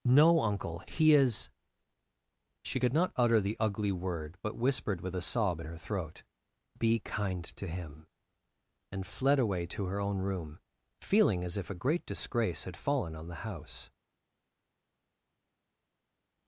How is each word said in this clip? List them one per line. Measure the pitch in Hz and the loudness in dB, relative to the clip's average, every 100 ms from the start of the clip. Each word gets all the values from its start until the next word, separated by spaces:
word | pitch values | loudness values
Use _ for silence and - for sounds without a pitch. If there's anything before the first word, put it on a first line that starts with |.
"No, | 123 131 160 170 | 6 6 6 4
Uncle, | 113 101 90 90 - | 2 0 -2 -6 -8
he | - 156 | 2 6
is" | 147 131 110 - _ _ _ _ _ _ _ _ _ _ _ | 6 4 0 -6 _ _ _ _ _ _ _ _ _ _ _
She | - 120 | -6 0
could | 123 | 2
not | 139 185 - | 2 0 2
utter | 120 113 | 4 4
the | 98 - | 2 0
ugly | 107 101 104 | 0 0 0
word | 90 92 82 78 - | 0 -2 -2 -6 -6
but | 107 117 | -6 0
whispered | 127 135 - 90 | 0 0 -2 -2
with | 90 | -2
a | 90 | -2
sob | - 123 101 80 | 0 2 2 0
in | |
her | 78 82 | -4 -8
throat, | - 101 78 - _ _ _ _ _ - | -4 -4 -4 -10 _ _ _ _ _ -2
"Be | 113 113 | 0 0
kind | - - 101 92 | -2 -2 0 -2
to | - - | -6 -6
him," | 90 90 80 76 - _ _ _ _ _ _ _ _ | -4 -4 -6 -10 -18 _ _ _ _ _ _ _ _
and | 98 95 | -6 -6
fled | - 131 143 | -2 2 2
away | 110 90 | 2 0
to | 87 - | -2 -2
her | 92 101 | -2 0
own | 101 98 | -2 0
room, | 98 92 80 78 _ _ _ _ | 0 -2 -4 -10 _ _ _ _
feeling | - 208 160 90 | 0 2 4 2
as | 87 92 | -2 -4
if | - | -4
a | 87 | -4
great | 127 175 | -2 -2
disgrace | - - - 120 107 80 | -2 -4 -2 0 0 -2
had | 95 - | -6 -6
fallen | - 143 85 | -2 -2 -2
on | 80 82 | -6 -8
the | 80 | -6
house. | 113 85 76 - - _ _ _ _ _ _ _ _ _ _ _ _ _ _ _ _ _ _ _ _ _ _ _ _ _ | -6 -6 -8 -12 -12 _ _ _ _ _ _ _ _ _ _ _ _ _ _ _ _ _ _ _ _ _ _ _ _ _